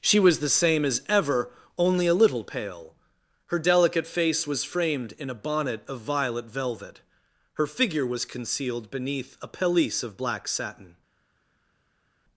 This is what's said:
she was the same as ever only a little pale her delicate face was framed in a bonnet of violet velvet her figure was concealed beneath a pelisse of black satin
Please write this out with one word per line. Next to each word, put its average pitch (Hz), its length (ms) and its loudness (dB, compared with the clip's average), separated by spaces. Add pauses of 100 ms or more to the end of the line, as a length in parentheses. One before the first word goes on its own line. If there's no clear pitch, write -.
she - 180 4
was 185 200 6
the 147 100 -2
same 160 340 2
as 135 240 0
ever 143 440 2 (260)
only 180 300 2
a 170 80 4
little 147 280 4
pale 92 520 -10 (540)
her 175 120 -2
delicate 175 460 4
face 165 420 -2
was 143 160 -4
framed 151 540 -2
in 135 120 -8
a 123 40 -6
bonnet 139 540 -4
of 131 120 -8
violet 120 460 -2
velvet 110 560 -6 (540)
her 151 100 2
figure 156 400 -2
was 120 180 -4
concealed 120 680 -6
beneath 131 520 -6
a 123 60 -12
pelisse 175 540 0
of 107 140 -8
black 120 320 -4
satin 95 480 -8 (1400)